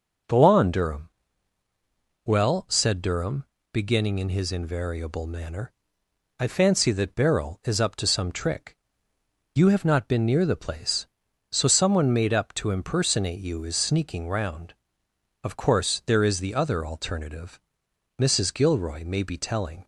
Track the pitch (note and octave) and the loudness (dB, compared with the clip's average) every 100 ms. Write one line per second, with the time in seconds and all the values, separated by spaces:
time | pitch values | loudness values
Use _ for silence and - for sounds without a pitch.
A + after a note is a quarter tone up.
0 | _ _ - A#2 E3 G#3 G2+ F2+ E2 D2 | _ _ 0 6 8 6 4 0 -2 -4
1 | D#2+ _ _ _ _ _ _ _ _ _ | -12 _ _ _ _ _ _ _ _ _
2 | _ _ - G#2 G#2+ F#3 - - B2 F#2 | _ _ 0 2 2 0 -2 0 0 0
3 | F#2 F2 F2+ C#3 - _ _ A2 G2+ A2+ | 0 -2 -2 -6 -8 _ _ -4 0 0
4 | G#2+ G2 F#2 F#2+ F2+ F2+ E2+ F2 F2 E2 | 2 -2 -2 -2 -2 -4 -4 -4 -4 -4
5 | E2 E2 E2 E2+ E2 F2 B2 _ _ _ | -6 -6 -6 -8 -8 -8 -10 _ _ _
6 | _ _ _ _ B2 - F#3+ F#3 - G2 | _ _ _ _ -4 2 4 4 2 0
7 | G2 - D3+ A#2+ D2 F2 - G#2+ A2 - | -2 0 2 2 -2 -8 -4 0 0 -2
8 | G2+ - F2+ - E3 - - _ _ _ | -2 -2 -2 -2 -4 -4 -10 _ _ _
9 | _ _ _ _ _ - F#3+ G3+ D#3+ D3 | _ _ _ _ _ 2 4 4 2 0
10 | - A#2+ A2+ C#3+ F3+ G#2+ - E2 F2+ - | 2 0 2 2 2 -2 -4 -8 -4 -6
11 | - _ _ _ _ - C3 - F#3+ G3 | -6 _ _ _ _ -2 2 4 4 4
12 | C#3 A#2 A2 A2 - - G#2+ F#2+ - D#3+ | 4 2 2 0 -2 -6 -2 -2 -2 -2
13 | - - F#2 F#2 F2+ E2 E2 E2 - D#3 | 0 0 -2 -4 -6 -6 -4 -4 0 0
14 | D3+ F2 E2+ G2+ G2+ D#2 E2+ _ _ _ | 0 -6 -4 -2 -4 -6 -16 _ _ _
15 | _ _ _ _ - - - G#2 - - | _ _ _ _ -10 -2 2 2 2 -4
16 | - A2 G#2+ F#2 F#2+ A#2+ D#3 F2 D#2+ D#2+ | 2 4 4 0 -4 -2 -2 -2 -4 -8
17 | - E2 D2+ D#2+ F2 - _ _ _ _ | -6 -6 -8 -12 -14 -18 _ _ _ _
18 | _ - C3 - G2 - D3 C#3 E2+ D2+ | _ -2 0 2 -2 2 2 2 -2 -6
19 | E2 F#2+ F#2+ F2 - A2+ F2 D#2+ | -4 -2 -2 -6 -4 -4 -4 -8